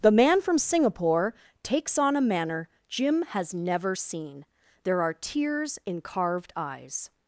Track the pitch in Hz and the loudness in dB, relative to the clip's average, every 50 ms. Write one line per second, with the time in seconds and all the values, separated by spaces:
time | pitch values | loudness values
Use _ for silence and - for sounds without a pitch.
0 | - 214 214 220 254 302 349 392 359 - 349 294 - - 349 339 302 220 - - | 6 6 8 8 6 6 4 2 2 2 0 0 0 2 2 2 2 2 0 0
1 | 175 165 160 165 180 226 - _ - _ _ _ - - 233 311 302 - - 311 | 0 2 2 2 2 -2 -4 _ -20 _ _ _ -4 -2 -2 -2 -2 -2 0 0
2 | 285 277 285 285 269 226 190 170 165 160 160 160 165 _ _ _ _ _ - - | 2 2 2 2 2 2 2 0 -2 -2 -4 -6 -6 _ _ _ _ _ -4 -2
3 | 262 285 311 330 349 - - 202 180 - - 175 170 180 175 175 175 190 185 - | 0 0 0 0 -2 -4 -4 -6 -6 -4 -6 -6 -2 -2 -2 -2 -2 -4 -4 -4
4 | - - - 165 156 147 139 139 143 _ _ _ _ _ _ _ _ 185 185 180 | -8 -8 -8 -10 -10 -10 -14 -16 -20 _ _ _ _ _ _ _ _ -2 0 0
5 | 170 165 165 _ - - - 294 294 294 294 294 302 294 - - _ 196 175 170 | 0 -2 -2 _ -10 -6 -4 -2 -2 -2 -2 -4 -4 -6 -8 -10 _ -8 -8 -8
6 | - - - 190 180 175 175 180 180 - - 175 160 143 135 127 131 135 - - | -10 -8 -4 -2 0 0 -2 -4 -6 -8 -10 -8 -8 -8 -10 -12 -14 -14 -12 -12
7 | - - _ _ _ | -12 -14 _ _ _